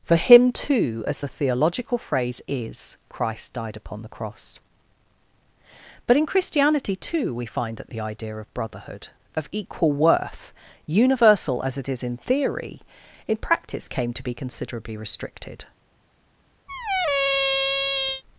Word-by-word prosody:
For 170 - +4
him 245 +8 +8
too 175 - 0
as - - -1
the 145 - -5
theological 155 - -1
phrase 125 - -3
is 125 -5 -6
Christ 110 -1 -5
died 115 -3 -7
upon 105 0 -12
the 110 - -12
cross. 110 -2 -4 1.5
But 245 - +5
in 305 +2 +3
Christianity 295 - +2
too 295 - 0
we 120 0 -6
find 115 -1 -6
that - - -13
the 115 - -8
idea 110 0 -7
of 110 0 -13
brotherhood, 110 - -9 0.3
of 155 -2 -4
equal 185 -6 -1
worth, 155 +3 0 0.3
universal 215 - +5
as 135 +1 -1
it 135 - -6
is 130 -2 0
in 120 -1 -5
theory, 260 - -3 0.5
in 220 - 0
practice 335 +8 -1
came 120 -2 -4
to 130 - -5
be 125 -1 -5
considerably 115 -4 -4
restricted. 110 0 -2
135 Hz, 130 wpm, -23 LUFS, -, 1.5 s, him